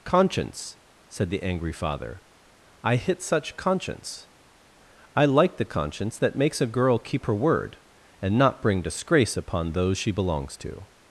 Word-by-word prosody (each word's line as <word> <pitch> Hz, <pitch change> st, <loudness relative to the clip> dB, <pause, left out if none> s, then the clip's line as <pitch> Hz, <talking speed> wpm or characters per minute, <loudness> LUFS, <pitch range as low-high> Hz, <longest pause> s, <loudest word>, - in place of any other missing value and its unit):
"Conscience!" 185 Hz, +1 st, +1 dB, 0.3 s
said -, -, -3 dB
the -, -, -4 dB
angry 85 Hz, -3 st, -3 dB
father. 75 Hz, -4 st, -6 dB, 0.6 s
"I 115 Hz, +3 st, +3 dB
hit 180 Hz, +8 st, -1 dB
such 160 Hz, -3 st, -1 dB
conscience. 185 Hz, 0 st, -3 dB, 0.9 s
I 145 Hz, -, +6 dB
like 150 Hz, +6 st, +5 dB
the 115 Hz, -, -1 dB
conscience 85 Hz, +7 st, -5 dB
that -, -, +1 dB
makes 145 Hz, +2 st, +1 dB
a 145 Hz, -, +3 dB
girl 125 Hz, 0 st, +3 dB
keep 140 Hz, +3 st, -5 dB
her 110 Hz, -, +1 dB
word, 105 Hz, -, +1 dB, 0.4 s
and 100 Hz, +3 st, +1 dB
not 135 Hz, 0 st, +5 dB
bring 100 Hz, -5 st, +2 dB
disgrace 85 Hz, -2 st, +2 dB
upon 85 Hz, -1 st, -4 dB
those 90 Hz, +2 st, 0 dB
she 110 Hz, -, 0 dB
belongs 85 Hz, -9 st, -3 dB
to." -, -, -12 dB
115 Hz, 155 wpm, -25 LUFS, 90-145 Hz, 0.9 s, I